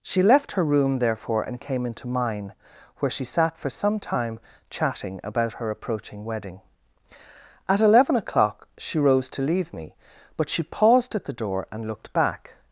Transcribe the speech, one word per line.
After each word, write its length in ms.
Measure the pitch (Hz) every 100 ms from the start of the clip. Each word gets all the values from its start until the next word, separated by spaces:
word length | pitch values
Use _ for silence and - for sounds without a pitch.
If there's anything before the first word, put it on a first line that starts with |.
She 200 | - 185
left 300 | 190 285 -
her 120 | -
room, 320 | 156 147 135 131
therefore, 460 | 117 110 - 113
and 180 | - 120
came 240 | - 127
into 220 | 123 113 120
mine, 460 | 127 120 104 101 - - - - _
where 140 | 135
she 140 | -
sat 300 | 131 - 160
for 140 | - 135
some 300 | - 208 214
time, 400 | - 131 117 113 - - _
chatting 500 | - 147 - 95 95
about 300 | - 113 117
her 160 | - 113
approaching 560 | 107 - 110 - 104
wedding. 360 | 107 110 98 92 _ _ _ _ _ - - - - _ -
At 120 | 196
eleven 340 | 214 226 269
o'clock 520 | 269 - 131 107 - - -
she 220 | - 160
rose 300 | 143 131 127
to 140 | -
leave 300 | 139 180 170
me, 220 | 87 80 _ _ - _ -
but 120 | 151
she 140 | -
paused 520 | 156 - 220 254 -
at 100 | 214
the 80 | -
door 340 | 123 104 95 -
and 140 | 110 107
looked 260 | 104 -
back. 420 | 165 135 - - - _